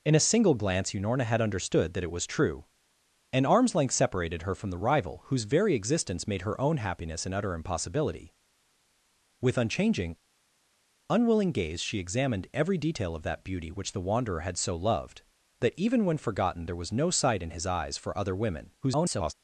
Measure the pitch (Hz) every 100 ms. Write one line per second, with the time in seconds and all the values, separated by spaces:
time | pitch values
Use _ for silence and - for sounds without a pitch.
0 | 151 156 - 226 208 123 101 92 98 104
1 | 101 131 110 113 110 95 - 160 85 92
2 | 85 87 - - 120 67 - _ _ _
3 | _ _ _ 131 135 202 254 175 135 -
4 | 127 92 85 85 92 92 104 87 110 147
5 | 85 76 - 135 104 147 220 131 101 160
6 | - 87 - 98 98 - 139 160 104 87
7 | 82 80 90 95 101 85 78 85 - 135
8 | 131 80 - _ _ _ _ _ _ _
9 | _ _ _ _ 127 123 110 - 214 170
10 | 85 82 _ _ _ _ _ _ _ _
11 | - 185 233 220 190 117 80 85 - 107
12 | 90 110 139 101 - 131 156 190 151 160
13 | 92 82 85 78 92 92 80 80 95 104
14 | 90 113 120 82 90 92 - 85 98 90
15 | 64 - _ _ _ _ 120 147 220 247
16 | 190 156 - 104 92 82 85 87 85 110
17 | 170 - 139 104 85 85 92 90 73 69
18 | 101 95 98 92 110 76 - _ 135 131
19 | 175 107 78 -